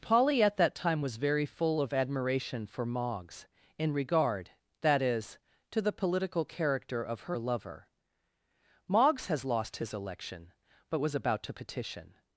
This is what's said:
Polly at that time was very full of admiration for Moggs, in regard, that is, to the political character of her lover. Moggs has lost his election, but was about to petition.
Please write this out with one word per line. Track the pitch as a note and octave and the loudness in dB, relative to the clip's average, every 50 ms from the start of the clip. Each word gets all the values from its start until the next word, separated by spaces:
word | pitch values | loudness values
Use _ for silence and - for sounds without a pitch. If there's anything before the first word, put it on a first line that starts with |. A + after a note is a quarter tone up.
Polly | - - A3+ A#3 C4 C#4+ D4 B3+ | 2 4 4 4 6 4 4 4
at | G#3 G#3 - | 4 4 4
that | - F3+ D3+ _ | 4 2 2 _
time | - - F3 E3 D3+ | 0 0 0 0 0
was | C#3+ C3+ A2 A2+ | -2 -4 -2 0
very | C3+ C#3+ D3 D3 D3 | 0 2 2 2 0
full | - - - E3 D#3+ D#3 D#3 | -2 -2 0 0 2 2 2
of | C#3+ B2 C#3 | 0 0 2
admiration | C3 C3 B2+ C#3 C3+ B2+ B2+ C3 C3 - - - A#2 G#2+ | 0 0 0 0 0 0 2 0 0 -2 -4 -6 -6 -6
for | G#2 - - A#2+ | -6 -4 -4 -4
Moggs, | A#2+ A#2+ B2 B2 B2 A2+ F#2 F2 E2 - - - _ _ _ _ _ _ - | -2 -2 -2 -2 -2 -4 -4 -8 -12 -16 -18 -20 _ _ _ _ _ _ -2
in | D#3 D#3 | -2 0
regard, | D3 C#3+ C3+ B2+ E3+ D#3+ D3+ B2 G#2+ F#2+ F2+ - - _ _ _ _ _ | 0 0 0 2 2 2 4 2 0 -2 -6 -10 -18 _ _ _ _ _
that | - D#3 D3 C3+ | 2 4 4 4
is, | C3+ B2+ A#2+ A2+ G#2+ - - - _ _ _ _ _ _ | 4 2 0 -2 -4 -8 -16 -20 _ _ _ _ _ _
to | - A3+ | -4 0
the | F#3 G#3 | 0 0
political | - - G3+ F3+ F3 F#3 F#3+ F3+ - E3+ D#3 | 0 0 0 0 2 0 -2 0 -2 -2 -2
character | - - - E3 D3 C3+ C3 - - B2+ A#2 A2 | -2 -4 0 0 0 0 0 -2 -4 -4 -4 -2
of | - A#2 - | -4 -6 -6
her | - - C3 A#2+ | -4 -6 -4 -2
lover. | A2+ B2 B2 A2+ - F#2+ E2 - - _ _ _ _ _ _ _ _ _ _ _ _ _ _ _ _ _ _ _ _ - | 0 0 -2 -2 -2 -8 -12 -12 -16 _ _ _ _ _ _ _ _ _ _ _ _ _ _ _ _ _ _ _ _ 0
Moggs | F#3 G#3+ B3+ D4 D4+ - - | 2 4 6 4 4 2 -2
has | - E3+ C3 B2 | -2 -2 -2 0
lost | C3+ A#2+ A2+ G#2+ - - | 0 0 0 0 -2 -4
his | - A#2+ G#2+ - | -6 -6 -4 -4
election, | G#2 G2 F#2+ F2+ - - - F#2+ E2+ E2+ F2 _ _ _ _ _ _ _ _ | -6 -6 -6 -8 -8 -10 -12 -12 -12 -14 -18 _ _ _ _ _ _ _ _
but | E3 D3 | -2 -2
was | C#3 D#3 C#3 | -2 0 -2
about | C3+ G2+ C3 A2 G#2+ - | 0 0 0 0 0 -2
to | - | -10
petition. | - - A2+ - - C3 A#2 - - F#2 E2 F2 - _ _ _ _ | -10 -12 -12 -8 -8 -8 -8 -8 -10 -12 -14 -16 -20 _ _ _ _